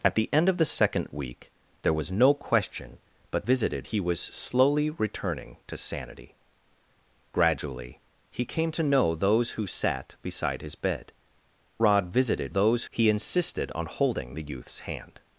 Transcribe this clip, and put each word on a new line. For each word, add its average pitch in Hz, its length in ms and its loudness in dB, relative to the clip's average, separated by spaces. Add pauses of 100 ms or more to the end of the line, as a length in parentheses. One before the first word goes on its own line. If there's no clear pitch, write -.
At 95 120 2
the 110 180 0
end 165 160 4
of 180 80 -2
the 165 80 4
second 101 460 0
week 67 400 -8 (320)
there 82 100 4
was 78 180 -2
no 120 220 4
question 101 640 -4 (320)
but 87 140 -2
visited 95 440 0
he 107 140 -2
was 87 220 0
slowly 147 680 0
returning 98 680 -4 (100)
to 78 100 -8
sanity. 60 600 -8 (960)
Gradually 71 680 0 (320)
he 123 140 -2
came 165 280 -2
to 165 100 -2
know 131 320 4
those 104 360 2
who 107 160 -4
sat - 540 -4
beside 76 400 -4
his 78 140 -8
bed, 78 380 -4 (640)
Rod 101 340 4
visited 90 440 0
those 104 420 2
he 113 180 2
insisted 104 680 2
on 82 100 -2
holding 87 480 -2
the 78 120 -6
youth's 67 340 -8
hand. - 400 -10 (180)